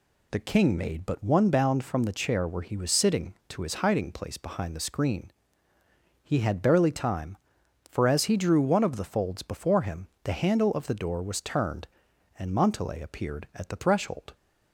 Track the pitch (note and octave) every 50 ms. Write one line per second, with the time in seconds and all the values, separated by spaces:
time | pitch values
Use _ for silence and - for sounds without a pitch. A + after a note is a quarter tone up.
0 | _ _ _ _ _ _ - G#2+ - - - G#3+ G#3 C#3 F#2+ E2+ - - D#2+ D#2+
1 | F#2 - G#2 - - G2+ C#3+ F#3 G#3+ G3+ C#3+ C3 C3+ C3+ C3+ C#3 C3 - - B2+
2 | A#2 G#2+ G2 - - - B2 F#2+ F2+ E2 F2 F2 F2 - G#2+ G2 F#2 F2+ - -
3 | - G3+ E3 G#2 D#2+ F#2 - _ _ _ - - F2 D#2 - - - G3+ G#3+ C3+
4 | F2 D2+ - - - D#2 - - - F2+ - - F#2 E2+ D#2+ D#2+ - - - -
5 | D3 C#3+ G#2 E2 - - _ _ _ _ _ _ _ _ _ _ _ _ _ _
6 | _ _ _ _ _ _ D3+ C3+ G#2+ A2 G2+ F2+ - A#2+ D#3 F3+ F3 D#3+ D3 -
7 | - B2 G2 E2 D2+ D#2+ G2 _ _ _ _ _ _ _ _ _ _ - - -
8 | B2 B2 C#3 D3+ - - A3 G3+ F#3 F3 E3 D3+ C#3 C3 D#3+ G#3 A3+ F#3+ C3+ G#2
9 | F#2 - - A2 G2 F2+ F#2 - - - - - - E3+ G3 G3 B2 F#2 E2 F2
10 | F#2+ - _ _ _ - G2 - - F#3 A3 A3 A3 G#3+ - D3+ C#3+ - A#2 G#2
11 | G2 E2+ F2 E2+ F2+ G2+ G2 - _ - - D3 A2+ E2 D2 D2 - _ _ _
12 | _ _ _ _ _ _ _ - F#2+ F#2 F#2 B2 F3 G#3+ G#3 - F#2 - - F2
13 | D2+ - - - G2 D2 D2 D2 D2 _ _ - - _ G#2 - - E3+ G3+ G3
14 | - - - - _ - - _ _ _ _ _ _ _